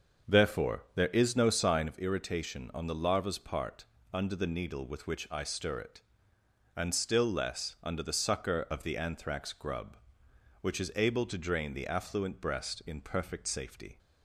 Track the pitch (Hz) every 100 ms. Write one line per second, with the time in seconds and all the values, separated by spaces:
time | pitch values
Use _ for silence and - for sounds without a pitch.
0 | _ _ - 101 104 - 67 55 - -
1 | 90 113 120 123 117 - 98 80 78 -
2 | 92 95 - 85 80 69 62 69 82 80
3 | 85 95 95 87 - 80 60 - - _
4 | - 95 95 95 90 82 87 71 65 71
5 | - 80 - 76 73 - 82 64 - -
6 | _ _ _ _ _ _ _ - 87 -
7 | - 113 120 85 64 - - - 82 82
8 | 78 - - 104 - 85 - 78 85 71
9 | 82 78 - 71 - - 73 62 52 -
10 | - _ - - - - 95 - 92 104
11 | 113 120 120 95 82 85 76 67 - 87
12 | - 104 95 - 80 65 - - - 76
13 | - 92 85 - - - 65 - 50 -
14 | _ _